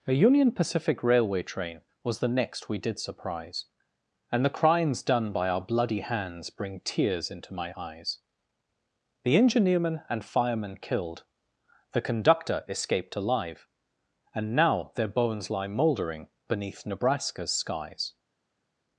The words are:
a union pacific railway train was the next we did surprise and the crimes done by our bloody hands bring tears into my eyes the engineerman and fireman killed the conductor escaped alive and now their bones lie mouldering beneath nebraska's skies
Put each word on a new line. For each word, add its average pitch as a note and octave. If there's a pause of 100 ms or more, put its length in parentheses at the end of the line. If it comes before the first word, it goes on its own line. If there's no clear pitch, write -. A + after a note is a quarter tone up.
a C3
union B3
pacific -
railway A2+
train E2+ (220)
was A#2
the B2
next B2
we G#2
did G#2+
surprise F2 (640)
and B2
the C#3
crimes D#3+
done A2+
by F#2
our F#2
bloody A#2
hands F#2+
bring G2
tears G2
into F#2
my F2
eyes E2 (1040)
the B2
engineerman F3+
and A2+
fireman A2+
killed F2+ (680)
the A#2+
conductor A2+
escaped G2
alive G2 (680)
and G#2+
now C3+
their A2
bones A2
lie G2
mouldering G2+ (180)
beneath G2+
nebraska's G#2
skies - (880)